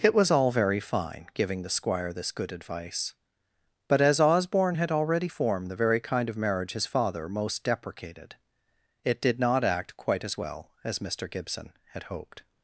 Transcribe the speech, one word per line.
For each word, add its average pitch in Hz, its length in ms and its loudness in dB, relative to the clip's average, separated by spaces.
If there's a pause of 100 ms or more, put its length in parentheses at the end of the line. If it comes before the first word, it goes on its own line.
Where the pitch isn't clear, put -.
It 214 140 4
was 202 160 6
all 135 200 6
very 101 280 2
fine 82 560 -4
giving 95 260 -2
the 90 80 -8
Squire 90 420 -2
this 87 200 -6
good 95 200 -6
advice; 85 640 -8 (760)
but 139 140 6
as 143 180 6
Osborne 180 580 4
had 165 180 0
already 165 340 0
formed 98 460 -2
the 95 100 -4
very 113 180 4
kind 120 300 0
of 110 80 -6
marriage 98 360 0
his 110 120 -4
father 90 420 -2
most 104 360 -4
deprecated, 90 720 -6 (680)
it 120 160 0
did 123 180 2
not 123 240 2
act 90 320 -2
quite 101 300 -2
as 101 120 -6
well 78 360 -8 (100)
as 110 160 -6
Mister 95 300 -6
Gibson - 420 -10 (220)
had - 180 -8
hoped. - 320 -12 (200)